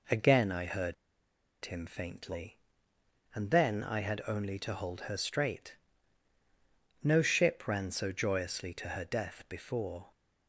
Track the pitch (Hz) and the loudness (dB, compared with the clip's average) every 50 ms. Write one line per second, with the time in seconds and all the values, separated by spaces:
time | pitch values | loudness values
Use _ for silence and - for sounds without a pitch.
0 | _ - 123 110 - 139 135 127 110 98 90 90 90 87 - 98 90 87 76 _ | _ 0 0 6 8 8 8 8 6 2 0 -2 -4 -4 -2 -2 -2 -2 -4 _
1 | _ _ _ _ _ _ _ _ _ _ _ _ - - - 87 85 - - - | _ _ _ _ _ _ _ _ _ _ _ _ -10 -8 -6 -6 -6 -8 -6 -6
2 | 92 87 98 98 - - 90 87 82 - - _ _ _ _ _ _ _ _ _ | -6 -6 -8 -12 -8 -8 -6 -6 -6 -10 -16 _ _ _ _ _ _ _ _ _
3 | _ _ _ _ _ _ - 110 104 98 156 170 160 120 104 104 - 98 110 107 | _ _ _ _ _ _ -6 -6 0 4 6 6 6 4 2 -2 -2 -2 -2 -2
4 | 101 104 107 104 - - 107 104 104 98 98 98 - - 101 - 101 90 90 90 | 0 -2 -2 -2 -2 -4 -2 -2 -2 -4 -4 -6 -4 -6 -4 -4 -4 -6 -6 -6
5 | - - 104 95 - - - 147 147 117 92 - _ - - _ _ _ _ _ | -6 -6 -4 -4 -4 -2 0 0 0 0 -2 -6 _ -18 -20 _ _ _ _ _
6 | _ _ _ _ _ _ _ _ _ _ _ _ _ _ _ _ _ _ _ _ | _ _ _ _ _ _ _ _ _ _ _ _ _ _ _ _ _ _ _ _
7 | - 147 156 165 156 - - - 180 170 - - - - 104 101 98 92 90 - | 2 6 6 6 6 6 6 6 6 4 4 0 -4 -4 -2 -2 -2 -4 -4 -2
8 | 107 95 90 - - 104 95 92 90 87 - - - 90 85 - - 92 82 98 | -4 -4 -2 0 0 2 2 0 0 -2 -6 -6 -6 -8 -8 -8 -8 -6 -6 -6
9 | 87 - - 113 101 87 - - - _ 92 90 - - 127 120 107 90 87 87 | -4 -4 -4 -4 -4 -4 -10 -16 -14 _ -12 -12 -8 -4 -4 -4 -2 -4 -6 -10
10 | 87 - _ _ _ _ _ _ _ | -14 -16 _ _ _ _ _ _ _